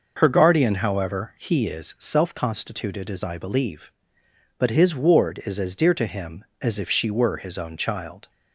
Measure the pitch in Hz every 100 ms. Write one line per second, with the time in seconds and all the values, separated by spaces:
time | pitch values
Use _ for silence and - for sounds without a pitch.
0 | _ - 151 127 165 160 120 95 107 98
1 | 92 95 110 _ - 160 98 80 - -
2 | - 151 170 - 123 110 - 110 104 98
3 | 95 95 87 85 92 127 120 76 - _
4 | _ _ _ _ _ _ 120 123 180 147
5 | 156 160 90 87 - 95 92 90 165 170
6 | 107 98 82 85 - _ 127 104 92 -
7 | 110 107 117 80 95 87 82 80 - 101
8 | 82 90 - _ _